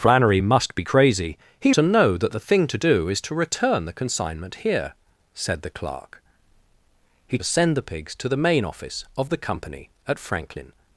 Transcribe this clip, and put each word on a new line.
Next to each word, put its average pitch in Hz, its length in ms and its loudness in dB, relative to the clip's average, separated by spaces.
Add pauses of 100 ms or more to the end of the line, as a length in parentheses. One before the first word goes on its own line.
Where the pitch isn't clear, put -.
"Flannery 113 400 6
must 110 360 2
be 90 100 -4
crazy. 101 520 2 (220)
He 269 160 4
to 151 80 4
know 165 340 4
that 87 160 -2
the 107 80 -6
thing 190 280 2
to 113 100 -4
do 101 320 2
is 98 100 -2
to - 140 -10
return 165 500 -2
the 80 80 -8
consignment 87 600 -6
here," 131 400 -4 (400)
said - 300 -6
the - 60 -8
clerk. - 520 -12 (1040)
He 127 140 -2
send 165 360 2
the 120 40 -4
pigs 78 340 -12
to - 120 -8
the 131 80 0
main 151 300 0
office - 400 -12 (100)
of 139 140 -4
the 165 80 -2
company 76 500 -8 (180)
at 143 120 -4
Franklin. - 560 -8 (240)